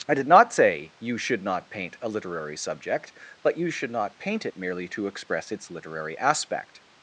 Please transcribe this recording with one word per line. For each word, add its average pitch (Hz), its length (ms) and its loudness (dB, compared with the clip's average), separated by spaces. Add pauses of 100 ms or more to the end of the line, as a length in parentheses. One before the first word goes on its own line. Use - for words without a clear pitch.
I 147 80 2
did 135 120 -2
not 185 240 10
say 85 480 4
you 117 200 -4
should 107 240 -2
not 92 260 -2
paint 92 320 -10
a 117 80 -4
literary 85 480 -6
subject, 82 560 -6 (300)
but 147 140 2
you 170 120 -2
should 139 220 -4
not 107 260 -4
paint 208 300 -4
it - 120 -6
merely 90 320 -4
to 104 180 -4
express - 440 -6
its - 180 -10
literary 80 500 -10
aspect. - 640 -2 (220)